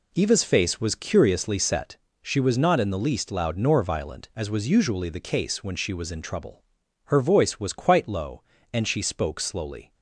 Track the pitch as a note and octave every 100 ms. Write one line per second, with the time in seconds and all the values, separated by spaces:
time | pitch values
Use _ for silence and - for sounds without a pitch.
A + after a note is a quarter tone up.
0 | _ - G#3 A3+ - A2 F2 - A2+ -
1 | - G#3 A#2+ F2+ - G2 - D#2 - -
2 | _ _ - C#3 C3 A#2+ E3 D#3+ G2+ F#2+
3 | B2+ A#2+ - F#2+ E2 F2 B2+ D3+ F2 D#2+
4 | D2 - - - G#2 G#2+ G#2+ G#3+ D3+ F#2
5 | F2 E2 - C3 D#2 - G2 F2 - F2+
6 | E2+ E2 - - - - _ _ _ _
7 | _ C#3+ B2+ G3 A2+ - G2 - - F3+
8 | - F#2 C#2+ B1+ _ _ _ A#2+ A2 A2
9 | - - F2+ - - F#2+ D2+ B1+ - _